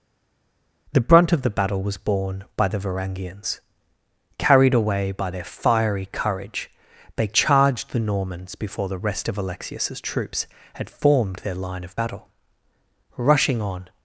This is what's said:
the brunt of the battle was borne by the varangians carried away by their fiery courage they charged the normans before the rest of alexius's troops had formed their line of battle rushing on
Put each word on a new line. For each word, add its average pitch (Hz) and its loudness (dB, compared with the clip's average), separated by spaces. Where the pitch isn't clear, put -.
the 127 6
brunt 170 8
of 139 0
the 123 0
battle 98 -2
was 101 -4
borne 95 -2
by 104 2
the 98 -2
varangians 95 -6
carried 135 6
away 101 0
by 98 -4
their 87 -8
fiery 107 0
courage - -6
they 113 2
charged 139 2
the 120 0
normans 95 -4
before 101 -4
the 95 -4
rest 101 -4
of 104 -4
alexius's 98 -6
troops - -4
had 107 -6
formed 123 2
their 95 -4
line 92 -6
of 87 -12
battle 113 -6
rushing 127 2
on 92 -4